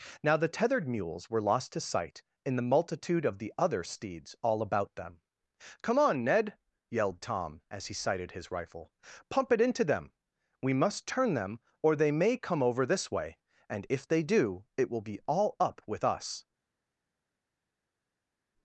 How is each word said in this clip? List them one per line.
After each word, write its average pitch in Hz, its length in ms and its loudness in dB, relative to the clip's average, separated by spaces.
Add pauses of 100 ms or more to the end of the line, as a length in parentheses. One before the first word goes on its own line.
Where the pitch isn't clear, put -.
(240)
Now 151 120 6
the 156 140 2
tethered 220 400 0
mules 90 400 -4
were 110 140 2
lost 107 300 2
to 170 60 -4
sight - 440 -4 (200)
in 135 120 -2
the 123 100 0
multitude 165 580 0
of 107 140 0
the 104 220 -8
other 143 240 2
steeds 85 580 -10
all 110 220 2
about 101 320 -2
them. 87 260 -12 (640)
"Come 240 160 2
on, 208 240 2
Ned!" 202 340 2 (320)
yelled 101 320 0
Tom, 85 480 -6
as 98 160 -10
he - 80 -10
sighted 92 380 -4
his 87 180 -12
rifle. 85 420 -10 (380)
"Pump 269 220 0
it 220 100 4
into 247 220 2
them! 101 280 0 (520)
We 131 100 2
must 160 320 0
turn 247 300 0
them, 107 240 -4 (240)
or 156 120 6
they 151 160 4
may 190 260 2
come 160 260 0
over 123 200 2
this 165 280 -2
way, 82 260 -4 (320)
and 104 220 -6
if 131 160 -2
they 160 160 2
do 139 420 2 (100)
it 135 140 2
will 113 120 -2
be 104 260 -10
all 185 320 0
up 143 260 -2
with 104 180 -4
us." - 440 -4 (2250)